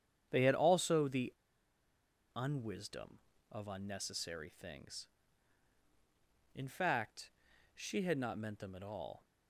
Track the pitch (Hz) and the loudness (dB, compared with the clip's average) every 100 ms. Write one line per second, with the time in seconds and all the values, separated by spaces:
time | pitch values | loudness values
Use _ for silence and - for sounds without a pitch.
0 | _ _ _ 135 131 135 156 180 - 165 | _ _ _ 6 6 6 6 6 6 4
1 | 143 131 123 _ _ _ _ _ _ _ | 4 0 -2 _ _ _ _ _ _ _
2 | _ _ _ 117 135 143 110 92 104 - | _ _ _ -4 -2 -2 -4 -6 -8 -10
3 | 50 - _ _ _ 107 104 95 101 95 | -10 -16 _ _ _ -10 -8 -6 -6 -6
4 | - 95 - 85 78 - 90 73 - - | -4 -6 -6 -6 -8 -12 -12 -12 -12 -12
5 | - _ _ _ _ _ _ _ _ _ | -12 _ _ _ _ _ _ _ _ _
6 | _ _ _ _ _ - 135 - 180 127 | _ _ _ _ _ -10 -10 0 2 2
7 | 107 - - _ _ - _ - - 208 | 0 -10 -16 _ _ -20 _ -12 -4 -2
8 | 180 147 123 104 110 104 98 95 98 101 | 2 2 0 -2 -6 -6 -10 -8 -8 -6
9 | 62 - _ _ | -8 -10 _ _